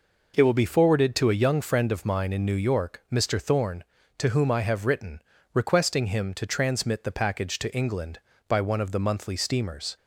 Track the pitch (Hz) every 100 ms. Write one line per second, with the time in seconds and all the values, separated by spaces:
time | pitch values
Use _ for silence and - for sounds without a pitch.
0 | _ _ _ - 131 120 110 - 165 151
1 | 135 - 120 104 123 151 - 123 120 104
2 | 107 95 95 98 98 98 107 127 87 -
3 | _ 123 - 101 - 143 107 87 - _
4 | _ - 135 139 139 120 107 110 107 143
5 | 92 76 _ _ _ 131 - 175 165 147
6 | 113 107 98 92 107 - 131 127 117 110
7 | - - 107 - 92 - 110 127 127 98
8 | 80 80 _ _ _ 107 101 110 101 98
9 | 101 104 - 92 - 127 104 71 - -